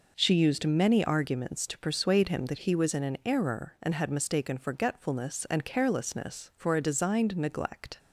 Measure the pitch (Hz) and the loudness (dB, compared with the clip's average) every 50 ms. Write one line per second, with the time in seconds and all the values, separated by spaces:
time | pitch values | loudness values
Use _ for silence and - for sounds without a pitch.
0 | _ _ _ - - - 190 170 160 151 143 - - 156 151 160 185 214 233 220 | _ _ _ 0 4 4 6 6 6 4 4 2 0 2 4 4 6 6 6 4
1 | - - 151 156 143 - 135 123 123 - - - - - - _ - 156 151 - | 4 2 0 0 0 0 -2 -4 -4 -6 -6 -6 -6 -8 -8 _ -4 -4 -2 0
2 | - 185 190 202 190 180 170 - 131 - 165 - - 196 180 165 165 156 156 143 | 2 4 4 4 4 2 0 -4 -2 -4 -6 -4 0 0 2 2 2 0 0 -2
3 | 139 139 135 - _ 233 269 269 190 135 113 110 - - _ _ - - 160 151 | -2 -2 -4 -4 _ -2 0 0 0 0 -2 -4 -6 -12 _ _ -4 -4 -2 -2
4 | 160 135 139 143 - - 170 151 135 - 135 131 - 143 135 - 226 247 - - | -2 -2 -2 -2 -2 0 0 -2 0 -2 -6 -6 -6 -8 -4 -2 -2 -4 -4 -4
5 | - - 135 123 120 143 - - - - 160 156 - - - 254 262 262 196 123 | -4 -4 -4 -2 -4 -6 -8 -8 -6 -2 -2 -4 -4 -2 -2 0 0 2 0 0
6 | - - - 117 - - - - - - _ _ - 165 160 160 135 156 147 165 | -4 -4 -6 -6 -8 -8 -12 -14 -16 -18 _ _ -2 0 0 2 0 0 0 0
7 | 175 185 208 226 233 214 190 175 147 151 - - - - - _ - - - - | 0 0 2 2 2 0 0 -2 -4 -4 -4 -4 -6 -6 -6 _ -16 -16 -16 -18
8 | _ _ | _ _